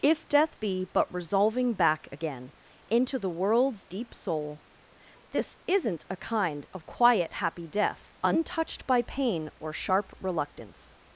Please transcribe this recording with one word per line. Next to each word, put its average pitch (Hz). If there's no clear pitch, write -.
If 302
death 294
be 185
but -
resolving 214
back 160
again 139
Into 247
the 190
world's 208
deep 214
soul, 151
this -
isn't 302
a 190
kind 170
Of 170
quiet, 233
happy 175
death, 170
untouched -
by 247
pain 196
Or 156
sharp 196
reluctance. 143